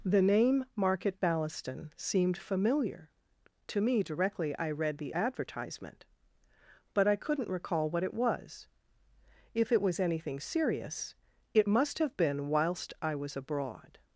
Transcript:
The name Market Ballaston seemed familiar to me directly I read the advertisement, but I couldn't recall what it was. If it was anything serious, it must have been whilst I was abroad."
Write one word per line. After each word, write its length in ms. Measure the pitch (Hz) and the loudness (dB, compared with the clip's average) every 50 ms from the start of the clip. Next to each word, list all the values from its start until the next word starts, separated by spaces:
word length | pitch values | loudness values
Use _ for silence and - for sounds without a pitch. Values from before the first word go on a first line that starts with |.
| - | 0
The 200 | 190 185 196 185 | 2 4 4 6
name 420 | 190 202 214 233 254 269 269 254 _ _ | 6 6 6 6 6 4 2 0 _ _
Market 440 | 214 196 185 190 185 - 202 190 _ | 0 2 2 2 2 0 -4 -2 _
Ballaston 720 | - 170 165 160 156 156 - - - 135 131 147 160 151 - | 0 2 2 2 0 -2 -4 -8 -8 -8 -8 -8 -10 -12 -12
seemed 400 | - - - - 190 180 180 180 | -10 -8 0 2 4 4 4 2
familiar 760 | - - - 202 185 196 220 277 302 262 165 - - 160 _ _ _ _ _ _ _ _ - _ _ _ | -2 -4 -2 0 2 2 2 2 2 0 -2 -4 -8 -14 _ _ _ _ _ _ _ _ -20 _ _ _
to 140 | - - 208 | -4 -2 0
me 200 | 208 240 262 226 | 0 2 2 2
directly 560 | 185 - 156 151 185 202 - - 165 147 143 | 0 0 0 0 0 0 0 -2 -2 -2 -2
I 140 | - 165 156 | -2 -2 -2
read 260 | 151 147 156 151 147 | -2 0 -2 -2 -2
the 180 | 147 147 139 - | -4 -6 -4 -2
advertisement, 920 | 170 202 254 254 - 127 - - 123 120 - - - - 76 - _ - _ _ _ _ _ _ _ _ _ _ _ _ - - _ _ _ _ | 0 -2 0 -2 -4 -6 -6 -6 -8 -8 -8 -10 -12 -12 -14 -14 _ -20 _ _ _ _ _ _ _ _ _ _ _ _ -20 -20 _ _ _ _
but 120 | 208 196 | 2 4
I 120 | 208 208 | 4 2
couldn't 320 | 202 - - 302 - 247 - | 0 0 -2 -2 -2 -2 -4
recall 400 | 185 175 - - 185 160 156 156 | -4 -6 -2 -2 0 0 0 0
what 160 | 165 170 185 | 0 -2 -2
it 80 | 185 - | -2 -2
was. 560 | 220 247 240 165 - - - - - - _ _ _ _ _ _ _ _ _ _ _ _ - _ - _ _ _ | 0 0 0 0 -2 -6 -14 -18 -20 -20 _ _ _ _ _ _ _ _ _ _ _ _ -20 _ -20 _ _ _
If 200 | 226 226 - 247 | 0 2 4 4
it 80 | 202 | 4
was 180 | 190 190 170 - | 4 2 2 2
anything 400 | 185 170 165 160 - 147 135 139 | 0 0 0 -2 -4 -6 -8 -8
serious, 760 | - - - 320 320 254 160 117 - - - - - - - _ _ _ _ _ _ _ _ | -8 -4 -2 0 0 0 0 -2 -4 -8 -8 -10 -10 -12 -14 _ _ _ _ _ _ _ _
it 140 | 220 202 | 2 2
must 320 | 202 202 226 285 - - | 4 2 2 2 0 0
have 180 | - 320 262 _ | -2 -2 -2 _
been 340 | - 170 143 143 143 143 143 | 0 0 0 0 -2 -2 0
whilst 440 | 151 151 156 170 180 - - - - _ | 2 2 2 2 -2 -4 -8 -14 -10 _
I 140 | - 156 151 | -6 -4 -4
was 200 | 143 143 143 - | -4 -6 -6 -8
abroad." 600 | 139 135 - 151 143 139 127 104 85 - - _ - _ _ _ | -8 -6 -4 -4 -4 -2 -4 -8 -12 -18 -20 _ -20 _ _ _